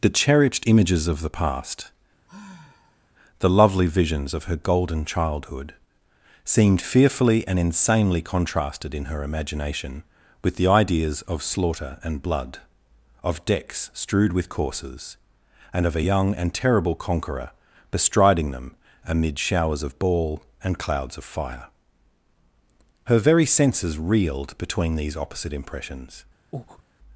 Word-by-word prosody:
The - - +5
cherished 145 -2 +4
images 95 -7 +4
of 80 -1 -3
the 75 - -3
past, 70 -5 -5 1.5
the 95 - +3
lovely 95 -2 +6
visions 80 -5 -1
of - - -6
her 85 - -4
golden 85 -2 -1
childhood, 75 -4 -5 0.7
seemed 100 -5 +4
fearfully 125 -4 +4
and 95 -1 -1
insanely 85 +2 +3
contrasted 85 -2 -4
in 75 -2 -6
her 75 0 -7
imagination 75 -1 -6 0.4
with - - -1
the 90 - +2
ideas 85 -7 +3
of - - -6
slaughter 80 -6 -3
and 80 -4 -6
blood, 65 0 -5 0.6
of - - -4
decks - - -2
strewed 100 -1 +1
with 90 -1 -2
corses, - - -7 0.6
and 90 -1 0
of 85 -1 -2
a 80 - 0
young 95 +3 +1
and 85 0 -3
terrible 100 -5 +1
conqueror 85 -3 -5 0.4
bestriding 85 -7 +4
them 65 0 -12 0.3
amid 80 -3 -1
showers 80 -6 0
of 70 0 -9
ball 85 -5 -1 0.2
and 95 -1 -3
clouds 70 -9 -4
of - - -13
fire. 65 0 -9 1.4
Her 115 -1 +5
very 160 +6 +6
senses 120 - +3
reeled 80 -6 -1
between 80 -2 -2
these 75 -1 -5
opposite - - -8
impressions. 65 -2 -11
85 Hz, 130 wpm, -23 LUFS, 75-95 Hz, 1.5 s, lovely